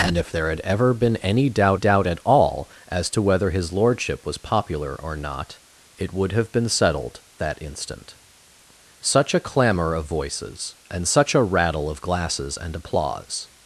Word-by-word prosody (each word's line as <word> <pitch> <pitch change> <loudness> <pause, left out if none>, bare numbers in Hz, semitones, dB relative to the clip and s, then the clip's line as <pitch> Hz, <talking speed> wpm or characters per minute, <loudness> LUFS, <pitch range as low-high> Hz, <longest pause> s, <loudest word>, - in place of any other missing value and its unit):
And 85 0 +1
if 85 - -2
there 80 -1 -1
had 80 +1 -3
ever 125 +7 +2
been 115 -1 +2
any 115 +9 +2
doubt 100 -6 +3
doubt 100 -1 +4
at 85 -2 -1
all - - +4 0.2
as - - -1
to 110 - +1
whether 95 -1 +3
his 90 -3 -3
lordship 115 +6 0
was - - -5
popular 75 -2 -3
or 80 -1 -7
not, 70 -2 -9 0.4
it - - -6
would 95 0 -2
have 115 0 0
been 120 0 +1
settled 65 - +1 0.2
that - - -5
instant. - - -11 0.8
Such 135 +1 +3
a 180 - +5
clamor 100 - +1
of 80 -1 -4
voices, 60 -3 -6 0.2
and 90 0 -5
such 145 0 +5
a 140 -6 +5
rattle 85 -6 +1
of 75 0 -8
glasses 85 -5 -3
and 85 -1 -10
applause! 85 - -4
95 Hz, 175 wpm, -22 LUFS, 80-110 Hz, 0.8 s, a